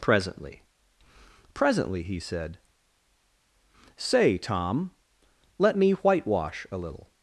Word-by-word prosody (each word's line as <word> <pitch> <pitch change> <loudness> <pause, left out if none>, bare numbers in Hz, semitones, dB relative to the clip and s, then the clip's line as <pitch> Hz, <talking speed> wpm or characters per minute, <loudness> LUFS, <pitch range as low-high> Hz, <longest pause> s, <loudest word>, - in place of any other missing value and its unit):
Presently - - 0 0.9
presently 95 -2 +1
he 90 +1 -7
said: 85 0 -8 1.4
"Say, 90 - +3
Tom, 110 - -3 0.6
let 205 +1 +4
me 195 0 +5
whitewash 160 - +1
a 95 - -7
little." 85 -2 -12
95 Hz, 90 wpm, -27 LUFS, -, 1.4 s, me